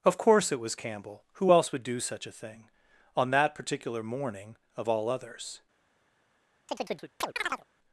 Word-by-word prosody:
Of 185 -2 +5
course 215 -4 +6
it 145 - -1
was 115 -1 -4
Campbell, 105 -2 -9
who 190 -2 +5
else 170 -3 +7
would 140 -3 -4
do 125 +2 -4
such - - -4
a - - -14
thing, 110 -1 -16 0.5
on 130 0 +2
that 150 +2 +5
particular 125 -6 -5
morning, 115 -3 -7 0.2
of 115 - -7
all 110 0 +1
others? 130 0 -7
120 Hz, 145 wpm, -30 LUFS, 110-145 Hz, 0.5 s, else